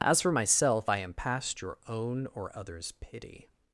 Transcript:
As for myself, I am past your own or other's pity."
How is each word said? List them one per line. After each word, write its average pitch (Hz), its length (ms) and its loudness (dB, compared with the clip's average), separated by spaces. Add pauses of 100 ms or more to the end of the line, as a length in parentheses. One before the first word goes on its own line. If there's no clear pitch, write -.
As 143 180 6
for 180 100 4
myself, 113 580 4
I 101 100 2
am 92 160 -6
past - 480 -4
your 92 160 -6 (100)
own 120 400 -4
or - 300 -8
other's 87 360 -10
pity." - 560 -14 (240)